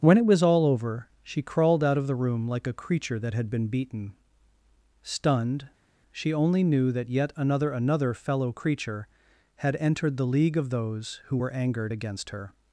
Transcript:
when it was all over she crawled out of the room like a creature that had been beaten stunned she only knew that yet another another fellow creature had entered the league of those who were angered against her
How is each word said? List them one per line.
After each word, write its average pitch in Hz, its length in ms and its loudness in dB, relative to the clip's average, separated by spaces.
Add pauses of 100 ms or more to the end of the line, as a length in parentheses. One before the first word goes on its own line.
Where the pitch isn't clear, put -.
when 165 160 8
it 233 80 4
was 202 160 6
all 170 240 6
over 117 420 0 (160)
she - 200 -6
crawled 160 400 2
out 143 140 2
of 139 100 -2
the 139 80 -2
room 120 320 0
like 123 200 -4
a 127 60 -4
creature 131 480 -4
that 113 140 -4
had 113 160 -2
been 113 180 -2
beaten 110 460 -6 (920)
stunned 135 600 -2 (480)
she 156 220 -4
only 175 280 2
knew 131 300 2
that 120 160 -4
yet 135 260 -2
another 143 360 0
another 131 420 0
fellow 135 400 -4
creature 110 540 -4 (580)
had 139 120 0
entered 151 420 0
the 131 80 0
league 151 320 2
of 135 100 -2
those 110 500 -4 (100)
who 131 100 0
were 127 160 -2
angered 117 400 -2
against 107 400 -8
her 98 240 -12 (180)